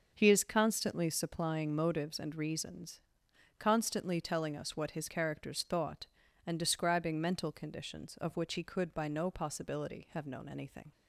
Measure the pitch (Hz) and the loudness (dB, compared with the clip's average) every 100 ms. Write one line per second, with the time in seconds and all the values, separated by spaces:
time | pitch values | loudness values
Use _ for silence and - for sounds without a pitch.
0 | _ - 208 202 - 220 220 - - - | _ 6 8 8 6 4 4 2 -2 0
1 | 165 - 160 - 165 160 151 151 165 160 | 0 0 -4 -2 -2 0 0 2 2 2
2 | 147 - 160 156 156 160 - 180 170 - | -2 -4 -6 -4 -2 -2 -4 -10 -14 -16
3 | _ _ _ _ - _ 214 226 214 202 | _ _ _ _ -20 _ 4 4 4 -2
4 | 180 170 - 165 156 147 - - 151 160 | 0 -2 0 0 0 -4 -6 -4 -4 -4
5 | - - 160 151 131 - - 175 151 156 | -4 0 0 -2 -6 -6 -2 0 0 -6
6 | - _ _ _ - 165 165 - 175 175 | -16 _ _ _ -6 -2 0 2 4 2
7 | 165 156 165 185 160 - 151 - - - | 2 0 0 0 -2 -4 -10 -8 -10 -10
8 | - - 160 170 165 - 165 - 175 160 | -12 -4 -2 0 -2 -2 -2 -2 -2 -2
9 | 151 147 180 - 151 - 156 147 147 - | -2 0 -2 -2 -4 -4 -4 -2 -2 -6
10 | - 165 147 123 143 139 139 - 147 _ | -6 -6 -4 -8 -8 -8 -8 -10 -16 _